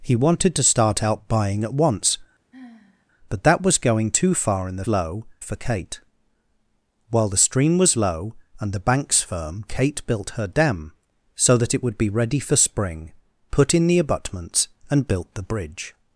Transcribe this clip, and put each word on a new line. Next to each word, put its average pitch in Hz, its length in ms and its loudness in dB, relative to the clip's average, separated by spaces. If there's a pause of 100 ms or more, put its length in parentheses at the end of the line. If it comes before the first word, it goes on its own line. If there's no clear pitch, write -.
He 127 140 2
wanted 160 400 2
to 147 80 0
start 110 400 2
out 110 240 -2
buying 107 360 0
at 113 120 -4
once, 139 420 0 (1120)
but 104 140 -8
that 170 180 4
was 185 160 2
going 110 320 2
too 185 240 2
far 95 340 -2
in 92 80 -8
the 95 120 -8
low 98 380 -2 (140)
for - 160 -10
Kate. 95 420 -6 (1120)
While 110 180 0
the 95 80 -4
stream 151 400 2
was 180 200 4
low, 98 380 -2 (240)
and 101 140 -6
the 107 60 -6
banks 131 420 0
firm, 85 460 -8
Kate - 400 -2
built 104 240 -4
her 107 160 -6
dam, 92 460 0 (420)
so - 220 4
that 117 180 0
it 123 80 -2
would 120 140 -4
be 110 120 0
ready 113 300 -2
for 139 180 0
spring, 82 540 -2 (400)
put 143 240 4
in 170 120 4
the 175 120 4
abutments, 98 680 -4 (200)
and 143 180 2
built 92 280 -2
the 101 80 -8
bridge. 90 540 -8 (180)